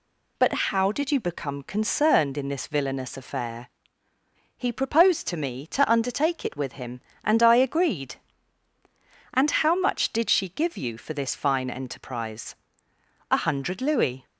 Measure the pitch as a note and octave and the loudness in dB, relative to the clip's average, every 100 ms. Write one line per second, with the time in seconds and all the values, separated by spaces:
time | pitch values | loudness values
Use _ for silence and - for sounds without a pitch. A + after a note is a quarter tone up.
0 | _ _ _ _ C4 - - G3 F#3+ G#3 | _ _ _ _ 0 2 -2 2 2 0
1 | C#4 C#4 F3+ - D3+ C#3+ - G#3 G#3+ - | 0 0 0 -4 -6 -6 -4 -2 -2 2
2 | D4+ A3+ C#3+ C#3 C#3 C#3 - D3 C#3 C3+ | 4 4 2 -2 -4 -4 -2 -2 0 -2
3 | B2+ - - C3+ A#2 A#2 B2 _ _ _ | -4 -8 -6 -4 -4 -6 -12 _ _ _
4 | _ _ _ _ _ _ B3 A#3 C4 - | _ _ _ _ _ _ -4 -2 2 6
5 | F#4+ E4+ - E3 C#3 B2 D#3 - - A#3 | 6 4 -4 -4 -4 -4 -6 0 2 4
6 | A3+ - D#4+ E4+ - C#3+ C#3 - B2 B2 | 2 0 0 0 -6 -2 -4 -4 -8 -8
7 | _ _ - A3 A#3 A#3+ C4 D#4+ F4+ D3 | _ _ 0 4 6 6 4 2 0 -2
8 | C3+ - _ _ _ _ _ _ _ _ | -8 -14 _ _ _ _ _ _ _ _
9 | _ - _ - D4 - D4+ F4+ F4+ - | _ -20 _ 0 0 2 2 2 0 0
10 | - A3+ A3+ - F3+ - E4+ G#3 B2 A2+ | -4 -2 0 -2 -2 -2 -2 -2 -6 -6
11 | - C#3 C3+ - D3 C3 B2+ B2+ C3 - | -6 -6 -4 -2 0 0 -2 -6 -8 -10
12 | - B2 A2+ A2 - - _ _ _ _ | -8 -6 -6 -8 -14 -18 _ _ _ _
13 | _ _ _ B3+ - C#3 C3+ F#3 C4+ D4 | _ _ _ 0 2 -2 -4 -2 0 2
14 | C#3+ C3 _ | 0 -2 _